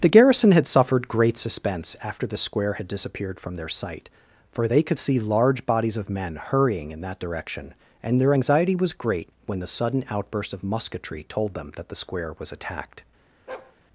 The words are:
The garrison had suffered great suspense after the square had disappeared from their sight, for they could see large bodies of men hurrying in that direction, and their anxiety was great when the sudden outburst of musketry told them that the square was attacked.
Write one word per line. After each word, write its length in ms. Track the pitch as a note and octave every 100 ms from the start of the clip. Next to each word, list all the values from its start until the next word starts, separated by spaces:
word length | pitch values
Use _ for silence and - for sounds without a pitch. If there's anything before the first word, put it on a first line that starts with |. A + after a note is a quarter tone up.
The 80 | E3+
garrison 420 | G#3+ C4 B3+ G#3+
had 140 | E3+
suffered 420 | C3+ C#3+ A#2 B2+ -
great 300 | A2+ A2+ -
suspense 580 | - - G#2 F2 - -
after 240 | G#2+ -
the 120 | G#2 G#2+
square 360 | - G#2+ G2+
had 140 | G2 F#2
disappeared 520 | G2+ G2 - F#2+ F#2
from 140 | F#2
their 160 | F2 D#2+
sight, 400 | - F#2 - - _ _ _ _
for 160 | - A2+
they 160 | B2+
could 160 | D#3 D3
see 220 | - C3
large 480 | G#2+ G#2+ B2+ C3 -
bodies 300 | A2+ A2+ A2
of 120 | G2+
men 280 | G2 F#2 D#2
hurrying 560 | - C3+ C3+ F#2 D2+
in 80 | D#2
that 180 | F#2 F#2
direction, 560 | F2 E2 - - C#2+ - _ _
and 200 | A2+ B2
their 140 | C3+
anxiety 440 | C#3 B2 D3 F3+ F#3
was 160 | F3+
great 380 | - A#2 F#2 - _ -
when 140 | F#2+
the 60 | F2+
sudden 380 | - A#2 B2+ -
outburst 420 | G#2 - G#2 -
of 100 | -
musketry 600 | G2 A2 - - - D#2 -
told 240 | - G#2+
them 180 | F2 D2 -
that 120 | D2
the 80 | -
square 380 | - F2+ D#2+ D#2
was 140 | D#2
attacked. 540 | D2 - E2 - - _ _ _ _ - - - _ _